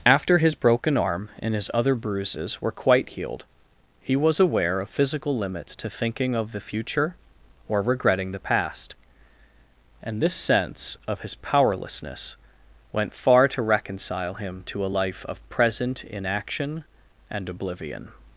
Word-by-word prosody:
After 140 +8 +7
his 160 -1 +4
broken 120 +5 +3
arm 95 -3 0
and 115 0 -2
his 105 -2 0
other 120 +3 +3
bruises 100 -5 -3
were - - -1
quite - - +3
healed, - - -8 0.6
he 130 - 0
was 155 +3 +3
aware 95 - +3
of 95 - -5
physical 140 +1 0
limits 95 -5 -5
to - - -6
thinking 120 +2 -2
of 115 -1 -3
the 105 - -6
future 145 - -2 0.5
or 105 -1 +1
regretting 95 -6 +1
the 95 - -7
past, - - -1 1.1
and 110 -1 -6
this - - +4
sense - - +3
of - - -4
his - - -3
powerlessness - - +1 0.6
went 105 -1 -1
far 130 +2 +6
to 130 - -3
reconcile 95 -4 0
him 95 -3 -8
to 100 -1 -3
a 95 0 -4
life 95 -2 -2
of - - -10
present 125 +2 +2
inaction 105 +10 -4 0.5
and 95 -3 -5
oblivion. 90 0 -8
110 Hz, 145 wpm, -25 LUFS, 95-130 Hz, 1.1 s, After